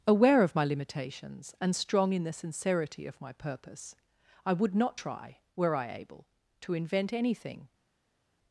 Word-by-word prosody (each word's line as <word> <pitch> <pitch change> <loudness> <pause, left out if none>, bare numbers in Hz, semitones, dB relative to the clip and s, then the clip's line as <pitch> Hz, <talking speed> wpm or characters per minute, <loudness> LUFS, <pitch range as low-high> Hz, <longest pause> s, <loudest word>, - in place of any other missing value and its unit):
Aware 245 +5 +9
of 175 -7 +3
my 150 -2 +3
limitations 135 - -7
and 185 0 +2
strong 190 +1 +2
in 185 -2 0
the 165 0 -5
sincerity 165 - -3
of 70 - -13
my - - -12
purpose, - - -11 0.5
I 190 - +3
would 210 +3 +1
not 235 +5 +2
try - - -10 0.2
(were 170 -3 +2
I 125 -4 -4
able) - - -17 0.3
to 180 - -6
invent 195 +5 -1
anything. 235 - -3
175 Hz, 155 wpm, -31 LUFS, 145-200 Hz, 0.5 s, Aware